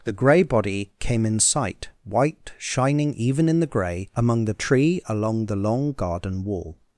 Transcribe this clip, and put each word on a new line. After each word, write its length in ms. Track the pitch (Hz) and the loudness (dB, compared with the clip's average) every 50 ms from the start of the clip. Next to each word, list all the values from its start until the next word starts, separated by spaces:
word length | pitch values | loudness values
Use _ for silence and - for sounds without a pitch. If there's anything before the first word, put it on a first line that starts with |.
| - | -6
The 80 | 117 | -8
grey 300 | 104 - 123 135 151 180 190 | -4 2 4 6 6 6 4
body 480 | - 127 110 101 101 98 98 101 - _ _ | 4 2 0 0 0 -4 -4 -6 -8 _ _
came 260 | - - 120 113 110 | 0 0 2 2 2
in 140 | 110 110 110 | 2 2 2
sight, 500 | - - - 151 127 92 - _ - - _ _ _ | 2 2 2 0 -2 -2 -4 _ -14 -18 _ _ _
white, 480 | 95 98 113 135 156 - _ - - - | -2 0 2 2 2 -2 _ -20 -20 -18
shining 560 | - - - - 131 127 135 143 147 147 147 - | -12 -10 -4 -2 0 0 2 2 0 0 -2 -2
even 340 | - 113 127 135 147 160 160 | -2 -2 0 2 2 2 4
in 100 | 160 170 | 4 2
the 80 | 165 | 0
grey 420 | 143 - 113 92 87 87 90 98 - _ | 0 0 -2 -2 -2 -4 -6 -8 -6 _
among 300 | - 113 117 117 117 113 | 0 2 2 2 2 0
the 80 | 107 104 | -2 -2
tree 480 | - - - 139 127 143 160 185 - - - | -4 0 2 2 4 4 2 0 -2 -4 -4
along 380 | 110 104 107 110 113 113 110 | -4 -2 -2 -2 -2 -2 -2
the 80 | 101 104 | -2 -2
long 380 | 98 98 107 113 127 143 147 135 | -2 0 0 0 0 -2 -2 -2
garden 520 | - 95 90 85 87 - 95 92 95 95 | -4 -4 -4 -4 -4 -4 -6 -6 -4 -4
wall. 320 | 104 101 87 82 80 80 _ _ _ _ | -4 -6 -6 -6 -10 -16 _ _ _ _